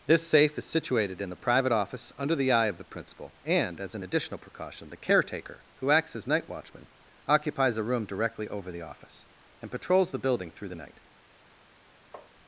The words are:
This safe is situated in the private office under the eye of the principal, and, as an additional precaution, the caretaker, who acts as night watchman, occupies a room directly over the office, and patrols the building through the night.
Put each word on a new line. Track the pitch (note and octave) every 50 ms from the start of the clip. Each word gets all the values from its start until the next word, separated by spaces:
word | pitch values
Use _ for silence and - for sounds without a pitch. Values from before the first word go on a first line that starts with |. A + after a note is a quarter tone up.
| _
This | - D#3+ D#3+ -
safe | - - D3 D3+ D3 -
is | - -
situated | - - E3 - - C3 A2+ G#2 F#2+ F#2 F2+
in | G2+ F2+
the | F2+
private | - - B2+ A#2+ C3 C3 B2+
office | A#2 G#2+ G2+ - - A#2+ - - -
under | - C#3 C#3+ E3
the | C#3+ C3+ C3
eye | B2 A#2 A2+
of | G#2+ F2+ F2+
the | F2
principal, | - - F2+ - - - - D2+ C#2+ - - -
and, | D3+ F3+ F3 B2 F#2 F2 D#2+
as | G2 F#2 -
an | G#2+
additional | F#2 F#2 D#3+ D#3+ - - G2+
precaution, | - - - - - E2+ D2 - - E2
the | D2+ F2
caretaker, | - - - G3+ F#3+ - - - E2+ - - - - - - -
who | - C3 C#3
acts | D3 D#3+ D#3 - -
as | A2+ -
night | B2 D3 E3 D#3
watchman, | - F2 D#2+ - - - - B1 - - - - - - - -
occupies | - D3 D3 - D3 - - C3+ B2+ A2
a | A2 G#2
room | A2+ B2+ A#2 G#2+
directly | - G2 F#2+ A2 A2+ - - G#2+
over | - G#2+ G2+ F2+ F#2
the | E2+ F2
office, | E2+ D2 C#2+ - - - - - - - - - - - - -
and | - G#2
patrols | - B2 - - F#3 F#3+ F#3 -
the | -
building | B2 - C3 B2+ G#2 F#2 E2+
through | - - G#2 F#2+
the | F2+
night. | E2 D2+ - - - - - - - - - - - - - - - - - - - - - - - - - - - - - - - -